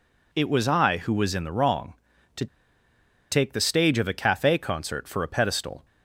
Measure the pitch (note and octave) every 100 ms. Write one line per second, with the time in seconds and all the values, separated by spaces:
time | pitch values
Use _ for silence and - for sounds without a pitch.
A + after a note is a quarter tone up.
0 | _ _ _ - D3 C3+ A#2 E3+ B2+ E2+
1 | - G#2 G2 F#2 D#2+ F#2+ C#3 D#2+ - -
2 | _ _ _ - C3 _ _ _ _ _
3 | _ _ _ C#3+ C3+ A2 - D#3+ E3 A#2
4 | F#2+ - A2 F#2 C#3 E3 - E2 - C#2+
5 | - G2+ E2 - G#2 - - - _ _